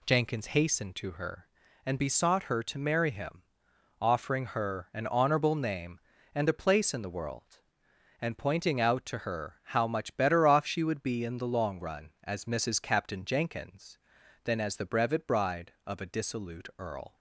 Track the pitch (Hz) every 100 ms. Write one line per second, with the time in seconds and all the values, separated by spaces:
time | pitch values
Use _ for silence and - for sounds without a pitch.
0 | - 127 117 113 - 147 160 - 98 -
1 | 98 87 87 90 _ _ _ _ - 135
2 | 139 - 170 190 - 117 - 139 147 160
3 | 165 101 98 - _ _ _ _ _ _
4 | 113 120 - 131 127 113 101 95 - 107
5 | 110 123 135 156 151 156 120 92 87 85
6 | _ _ _ 143 147 160 - 202 202 127
7 | 98 85 78 62 _ - _ _ _ _
8 | _ _ 120 113 143 160 170 131 117 127
9 | - 117 113 85 73 - - 123 113 113
10 | - - 135 170 156 143 - - 160 151
11 | 135 120 117 123 123 120 110 92 85 76
12 | 76 _ - 101 - 113 - 110 - 107
13 | - 98 95 131 165 - - 95 - -
14 | _ _ - _ - 113 107 - 98 113
15 | 120 160 - 113 95 87 85 _ - 98
16 | 92 110 - 113 92 85 - - 87 69
17 | - _